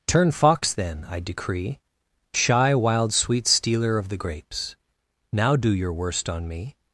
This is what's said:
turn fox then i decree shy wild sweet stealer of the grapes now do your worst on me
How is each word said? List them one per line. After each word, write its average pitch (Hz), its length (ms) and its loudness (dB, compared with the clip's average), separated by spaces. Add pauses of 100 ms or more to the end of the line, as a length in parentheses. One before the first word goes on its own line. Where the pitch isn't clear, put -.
turn 170 240 4
fox - 420 2
then 82 360 -6
i 87 100 -6
decree 92 600 -6 (540)
shy 127 420 4
wild 113 380 2
sweet - 340 0
stealer 117 500 2
of 101 120 -4
the 101 80 -6
grapes - 600 -8 (560)
now 113 240 2
do 113 160 2
your 92 220 0
worst 87 340 -4
on 85 200 -6
me 85 280 -10 (180)